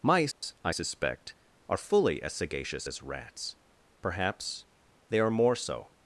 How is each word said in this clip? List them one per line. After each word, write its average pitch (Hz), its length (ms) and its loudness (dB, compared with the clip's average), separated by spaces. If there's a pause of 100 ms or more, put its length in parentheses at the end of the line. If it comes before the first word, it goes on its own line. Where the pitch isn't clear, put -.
Mice, 156 520 2 (100)
I 85 60 2
suspect, - 680 -4 (320)
are 95 100 0
fully 156 460 4
as 73 100 -6
sagacious 69 540 -4
as 67 180 -8
rats; 67 540 -10 (460)
perhaps 92 640 -4 (420)
they 110 100 2
are 110 120 4
more 117 260 4
so. - 320 -6 (160)